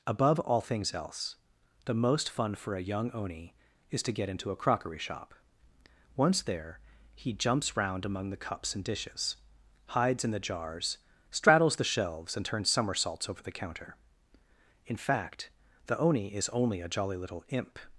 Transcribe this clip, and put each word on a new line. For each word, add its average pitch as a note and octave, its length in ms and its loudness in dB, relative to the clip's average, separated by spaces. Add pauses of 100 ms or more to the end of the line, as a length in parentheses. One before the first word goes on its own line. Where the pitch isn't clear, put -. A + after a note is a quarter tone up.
Above C#3 320 6
all A#2 220 4
things G#2 340 -2
else, - 400 -6 (500)
the B2 80 0
most B2 340 4
fun G#2+ 280 0
for G#2 200 -4
a F#2 60 -2
young G#2 300 0
Oni F2+ 420 -6 (360)
is C3 120 -2
to A#2+ 100 0
get G2+ 180 0
into F#2+ 200 -4
a F#2 60 -2
crockery F2 420 0
shop. - 360 -10 (800)
Once E3 240 4
there, E2 400 -6 (340)
he A#2 200 -6
jumps B2 420 0
round F#2+ 300 0
among G2 240 -4
the G2 60 -6
cups - 380 -6
and G2+ 80 -4
dishes, - 540 -4 (520)
hides B2 360 2
in A#2 60 0
the G#2 100 -2
jars, E2 560 -6 (340)
straddles D#3+ 460 8
the B2 80 0
shelves E2+ 500 -2
and G2+ 120 -4
turns G#2 240 0
somersaults F#2+ 580 0
over F#2 140 -8
the F#2 100 -10
counter. - 420 -10 (920)
In A#2 100 -4
fact, - 540 -2 (360)
the A#2+ 120 0
Oni C3 360 2
is G2+ 140 -2
only A#2 320 2
a F2 80 -8
jolly G2 300 -2
little F2+ 320 -8
imp. B2 300 -4 (180)